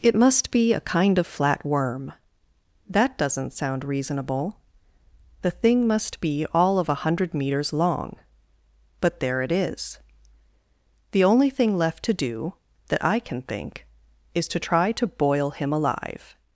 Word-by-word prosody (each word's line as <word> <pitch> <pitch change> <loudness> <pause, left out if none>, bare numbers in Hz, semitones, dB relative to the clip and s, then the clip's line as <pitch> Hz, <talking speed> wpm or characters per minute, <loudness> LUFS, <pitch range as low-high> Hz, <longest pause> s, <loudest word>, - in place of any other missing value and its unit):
"It 235 -2 +5
must 260 +3 +6
be 230 -2 +4
a - - -3
kind 185 +2 +3
of 175 - 0
flat 145 0 0
worm. 135 -2 -2 0.8
That 230 +7 +2
doesn't 135 -2 -2
sound 135 -2 -3
reasonable 140 +4 -4 0.8
the 180 - 0
thing 235 +4 +3
must 215 -1 -1
be 155 -2 -1
all 180 +3 +4
of 170 -4 -2
a 145 - +2
hundred 165 +4 -1
meters 140 0 -1
long 170 +3 -1 0.8
but 175 -1 0
there 130 -2 -1
it 130 - -3
is. 180 +1 -2 1.1
The 195 - +4
only 240 +9 +6
thing 245 -7 +1
left 165 -1 -1
to 225 - +1
do 140 - -4 0.3
that - - -1
I 225 - +3
can 125 - -8
think 130 - -9 0.5
is 170 -1 0
to 175 - -2
try 170 +4 +2
to 240 +1 -1
boil 145 -5 0
him 145 0 -4
alive." 150 -2 -3
165 Hz, 155 wpm, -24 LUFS, 140-200 Hz, 1.1 s, must